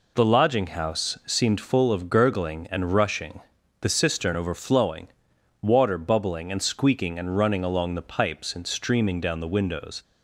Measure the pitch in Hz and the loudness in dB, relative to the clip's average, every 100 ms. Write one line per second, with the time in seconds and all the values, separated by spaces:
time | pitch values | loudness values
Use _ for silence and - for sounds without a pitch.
0 | _ - 110 120 156 120 87 85 80 80 | _ 2 6 6 4 0 -4 -4 -4 -4
1 | - - - - 120 104 - 131 127 98 | -6 -8 -6 0 2 2 2 2 2 0
2 | 90 113 127 101 82 78 85 - 90 98 | 2 4 4 2 -6 -6 -6 -4 2 2
3 | 104 - 78 85 _ _ _ _ - - | 2 -2 -10 -16 _ _ _ _ -2 0
4 | 160 - 95 85 87 85 - 131 98 80 | 0 0 -2 -2 -4 -6 2 2 2 -4
5 | - _ _ _ _ _ 104 123 123 87 | -16 _ _ _ _ _ 2 4 4 0
6 | 82 110 98 82 85 98 - - 139 131 | 0 0 0 -6 -6 -4 -4 0 0 2
7 | 90 85 90 92 107 98 90 90 87 87 | -2 -4 -2 0 2 0 0 0 0 -4
8 | - - 101 76 - 90 87 - - 120 | -6 -2 -2 -2 -10 -10 -8 -6 0 2
9 | 107 90 85 82 82 101 95 80 - - | 2 0 -2 -4 -2 0 0 -4 -10 -16
10 | _ _ | _ _